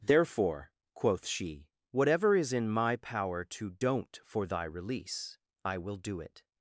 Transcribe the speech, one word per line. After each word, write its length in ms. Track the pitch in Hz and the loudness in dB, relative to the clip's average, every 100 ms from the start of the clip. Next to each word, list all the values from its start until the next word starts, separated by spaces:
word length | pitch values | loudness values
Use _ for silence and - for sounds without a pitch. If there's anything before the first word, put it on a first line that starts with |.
Therefore," 680 | 104 151 170 - 92 73 71 _ _ | 6 4 4 2 0 0 -10 _ _
quoth 300 | - 120 92 | 0 2 2
she, 440 | - - 87 73 73 _ _ | -4 -6 -6 -10 -16 _ _
"whatever 440 | 127 139 165 208 | 2 4 4 4
is 160 | 202 139 | 4 2
in 180 | 123 110 | 0 0
my 260 | 110 117 | 2 2
power 500 | 120 - 113 95 87 | 0 -4 -4 -2 -2
to 320 | 87 - 104 90 | -6 -8 -8 -2
don't 420 | 127 131 - - | 0 0 -4 -16
for 220 | _ - | _ -4
thy 200 | 90 87 | -2 -2
release, 720 | 82 85 95 123 - - - - _ _ | -4 -6 -6 -6 -6 -10 -12 -16 _ _
I 120 | 95 92 | -6 -4
will 180 | 90 101 | -6 -8
do 240 | 104 92 | -6 -6
it. 240 | 78 - _ _ | -8 -16 _ _